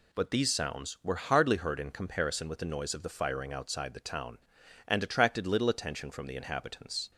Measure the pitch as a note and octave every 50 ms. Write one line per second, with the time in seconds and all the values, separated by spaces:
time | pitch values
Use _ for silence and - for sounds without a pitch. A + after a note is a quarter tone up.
0 | _ _ _ G2 F2+ - - B2 C#3 C3 - - D#2+ C#2 - C2+ C2+ - - _
1 | - F2+ F#2 - - - C3+ D3 D#3+ C#3 A2 F2 E2 D#2+ D2 C#2 D2 C#2+ - -
2 | F#2+ - - - E2 D2 - - E2 D#2 D#2+ - F#2+ E2+ D#2 C#2+ D2 C#2+ - D#2
3 | D#2 E2 - - D#2 C#2 C2 C2 C2+ C#2 C#2 C2+ C2+ - - - C#2 C2 B1 -
4 | _ - - D2 B1+ B1 A1+ - _ _ _ - - - - - - - G#3 G3
5 | - - - - A#2+ A2+ - A2+ F#2 F#2 G2 A2 A#2+ A#2+ A2 - - E2+ D2+ -
6 | - C#2 - - C#2+ C2+ C2 B1+ B1+ - D2 C2 - C#2 - - - - - -
7 | - - _